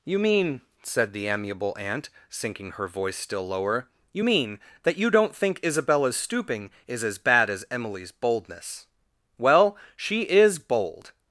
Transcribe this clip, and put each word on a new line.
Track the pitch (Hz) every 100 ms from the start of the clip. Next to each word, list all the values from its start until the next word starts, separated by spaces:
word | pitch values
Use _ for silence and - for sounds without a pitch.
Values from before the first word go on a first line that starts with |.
'You | - 196
mean,' | 214 208 175 127 _ _
said | - 123 110
the | 101 101
amiable | 104 101 95 101 104
aunt, | 101 120 - _ _
sinking | - 117 104 98
her | - 95
voice | 98 95 92
still | - 101 92
lower | 95 98 117 123 _ _
'you | 185
mean, | 233 202 110 104 - -
that | 165 175
you | 226
don't | 214 214
think | - 196 180
Isabella's | 170 151 143 147 135 117
stooping | - 247 202 113 101 _ -
is | 120
as | 113 98
bad | 131 120 107
as | 98 -
Emily's | 123 113 98 90
boldness. | _ 120 113 92 85 - - - _ _ _ _ -
Well, | 123 160 202 202 - -
she | - 220
is | - 190 214 170
bold! | - 120 90 82 - _ _